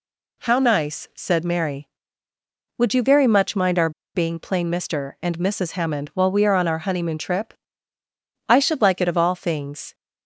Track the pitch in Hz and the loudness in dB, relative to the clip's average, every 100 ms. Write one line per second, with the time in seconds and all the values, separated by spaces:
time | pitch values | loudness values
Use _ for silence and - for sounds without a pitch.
0 | _ _ _ _ - 254 262 196 151 - | _ _ _ _ 0 2 4 2 0 -8
1 | - - - 170 175 175 160 139 - _ | -16 -16 0 0 2 -2 -2 -6 -12 _
2 | _ _ _ _ _ _ _ - 214 254 | _ _ _ _ _ _ _ -2 0 2
3 | 233 285 262 208 196 196 185 175 165 - | 4 4 6 4 2 0 0 2 0 -4
4 | _ - 165 165 - 185 170 175 - 151 | _ -2 -2 -4 -4 -2 0 -4 -4 -6
5 | 139 - 180 165 185 - 175 - 165 147 | -6 -6 -6 -2 -2 -2 -4 -2 -2 -4
6 | 147 - 185 202 208 190 175 160 190 180 | -4 0 0 2 2 2 0 -2 -2 -2
7 | 170 156 - 185 226 - _ _ _ _ | -2 -4 -4 -4 -4 -16 _ _ _ _
8 | _ _ _ _ - 247 - 294 202 185 | _ _ _ _ 2 2 2 2 2 2
9 | 170 170 170 180 175 151 143 143 - _ | 0 2 0 0 -4 -4 -6 -12 -16 _
10 | _ _ | _ _